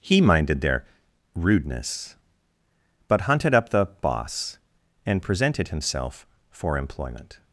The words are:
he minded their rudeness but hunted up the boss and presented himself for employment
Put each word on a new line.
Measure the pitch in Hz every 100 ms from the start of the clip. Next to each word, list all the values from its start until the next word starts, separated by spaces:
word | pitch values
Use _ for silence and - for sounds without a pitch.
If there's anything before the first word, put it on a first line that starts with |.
he | - 190
minded | 143 80 76 71
their | 71 62 - _ _ _ _
rudeness | - 87 104 71 60 - - - _ _ _ _ _ _ _ _ _ _
but | 107
hunted | 95 147 160
up | 120 117
the | 107 98 _
boss | 78 57 58 - - - _ _ _ _
and | - 95
presented | - 95 135 147 85
himself | 78 - 69 62 - _ _ _
for | - 85 71
employment | 69 - 65 58 - - _